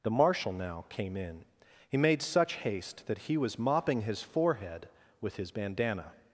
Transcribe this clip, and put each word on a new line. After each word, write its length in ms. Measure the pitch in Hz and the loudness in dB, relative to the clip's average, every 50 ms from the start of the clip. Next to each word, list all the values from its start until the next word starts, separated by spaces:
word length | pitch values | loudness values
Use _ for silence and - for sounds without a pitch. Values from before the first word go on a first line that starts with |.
| - | 0
The 80 | 110 | 0
Marshal 420 | 110 127 147 175 180 - - 107 92 | 6 6 6 6 6 2 -2 -4 -4
now 320 | 92 92 90 85 82 - - | -4 -4 -6 -6 -8 -12 -8
came 260 | - - 104 95 92 | -6 -4 -4 -4 -2
in; 300 | 98 92 85 82 82 - _ _ _ - - - - - _ | -4 -4 -6 -8 -12 -16 _ _ _ -20 -20 -20 -20 -8 _
he 80 | - | 2
made 240 | 135 147 156 156 143 | 4 4 4 4 2
such 340 | - - - 175 170 - - | 0 2 4 4 4 4 0
haste, 520 | - - 120 101 95 - - - - - | -4 -2 -2 -2 -2 -6 -10 -14 -14 -6
that 120 | - 107 - | -6 -6 -4
he 180 | - - 156 | -2 -2 0
was 220 | 156 135 110 - 110 | 0 0 0 -2 0
mopping 420 | 113 135 147 160 160 160 135 117 | 0 2 2 2 2 2 0 0
his 200 | 104 113 104 - | 0 -2 -4 -4
forehead 680 | - - - 160 165 175 151 101 98 87 82 85 - - - - - _ _ _ | -8 -4 0 2 2 2 2 0 -6 -10 -10 -12 -14 -16 -20 -20 -20 _ _ _
with 160 | - 101 - | -6 -6 -4
his 160 | - 95 85 | -4 -8 -6
bandana. 640 | - 113 101 98 98 104 117 117 104 92 78 80 - - - _ | -4 -4 -4 -4 0 0 0 0 0 -4 -6 -12 -16 -20 -20 _